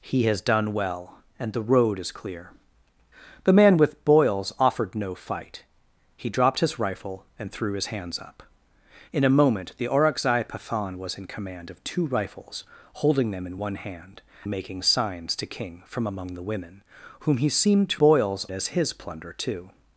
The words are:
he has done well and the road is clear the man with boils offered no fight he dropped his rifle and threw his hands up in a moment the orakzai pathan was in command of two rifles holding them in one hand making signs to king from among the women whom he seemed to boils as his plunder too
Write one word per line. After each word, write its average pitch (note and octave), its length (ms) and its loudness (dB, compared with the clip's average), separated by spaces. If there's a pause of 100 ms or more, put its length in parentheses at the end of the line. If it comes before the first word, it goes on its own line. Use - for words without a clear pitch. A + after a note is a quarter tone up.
he C3 220 0
has G#2+ 180 2
done G#2+ 320 0
well F#2 460 -6 (200)
and A2+ 140 -6
the A#2 80 -2
road A2 380 4
is F2+ 120 -10
clear F2 420 -12 (920)
the F#3+ 100 6
man G3+ 240 8
with D3+ 260 2
boils B2 540 4
offered A#2+ 380 0
no G2+ 180 -4
fight - 500 -10 (540)
he B2 120 -6
dropped B2+ 300 2
his - 200 -2
rifle F#2+ 460 -6 (120)
and G#2 140 -10
threw G#2 220 -4
his G2 140 -4
hands F2+ 300 -8
up - 260 -16 (720)
in C#3+ 100 2
a C3+ 140 6
moment A2+ 400 2
the A#2+ 100 -4
orakzai C3 580 0
pathan G2+ 520 -6
was F#2 200 -8
in G2 100 -12
command F#2 420 -10
of - 140 -16
two F3 240 -4
rifles - 560 -6 (320)
holding C3+ 340 2
them F#2 160 -6
in F#2 140 -10
one G2+ 180 -4
hand F#2 480 -14 (260)
making F#2+ 360 -6
signs F#2 520 -2
to - 100 -8
king F2+ 400 -12
from A#2 200 -4
among F#2 300 -6
the F2 100 -10
women G2 380 -8 (360)
whom C#3+ 180 2
he C#3+ 120 2
seemed G3+ 400 2
to - 120 0
boils A#2+ 540 4
as - 260 -4
his D#3 160 0
plunder E2+ 400 -14
too G2 380 -8 (240)